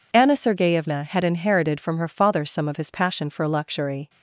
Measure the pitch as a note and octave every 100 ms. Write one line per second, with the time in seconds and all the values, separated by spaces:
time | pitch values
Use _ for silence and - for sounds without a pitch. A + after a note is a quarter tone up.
0 | _ A#3 C4+ C#4+ B3 F#3 F3 E3+ D#3 C#3+
1 | D3 F#3 F3 E3+ F#3+ F#3+ D#3 D3+ - E3
2 | E3 - G3+ F3+ D3 - D3 D3 D#3 -
3 | F#3 - D3 - D#3 D#3 D3+ - C#3+ C3+
4 | C3+ _